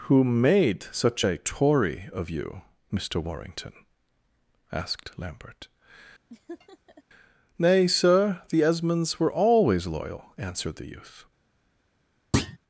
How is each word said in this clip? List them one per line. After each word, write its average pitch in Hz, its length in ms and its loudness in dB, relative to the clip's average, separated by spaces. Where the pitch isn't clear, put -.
"Who 135 180 6
made 123 680 2
such - 340 -2
a 95 140 0
Tory 123 760 0
of 87 180 -8
you, 76 320 -8
Mister 95 300 -4
Warrington?" 80 500 -10
asked - 480 -10
Lambert. - 520 -14
"Nay, 185 280 4
sir, 180 640 4
the 160 140 2
Esmonds 165 560 0
were 165 120 2
always 170 540 4
loyal!" 80 540 -8
answered 90 380 -8
the - 120 -12
youth. - 360 -20